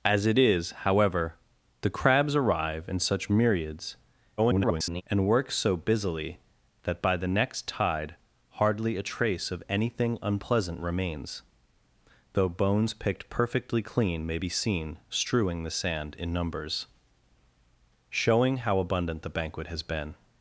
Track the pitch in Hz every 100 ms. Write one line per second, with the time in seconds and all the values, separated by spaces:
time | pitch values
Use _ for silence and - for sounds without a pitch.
0 | 101 104 107 110 127 90 85 - 98 98
1 | 101 87 82 - _ _ _ _ 101 -
2 | 139 135 147 143 120 82 80 80 87 92
3 | - 98 - 104 120 95 78 78 - -
4 | _ _ _ - 113 98 110 82 80 85
5 | - 101 95 120 135 - 110 90 95 110
6 | 98 80 76 80 _ _ _ _ - 87
7 | 95 90 90 98 127 - - - 95 80
8 | 78 - _ _ _ - 107 104 113 98
9 | 101 - 117 85 - 87 - 101 117 -
10 | 120 117 104 101 - 117 90 82 85 87
11 | 92 76 - - _ _ _ _ _ _
12 | _ _ _ 101 92 87 98 104 110 -
13 | 104 92 - - 120 127 - 117 - -
14 | 101 82 80 82 90 - - 90 78 78
15 | _ - - 123 95 85 82 - 90 78
16 | 76 - 87 85 85 78 76 - - _
17 | _ _ _ _ _ _ _ _ _ _
18 | _ - - 113 127 131 117 98 90 92
19 | 85 80 85 85 80 - 78 82 - 80
20 | 76 76 _ _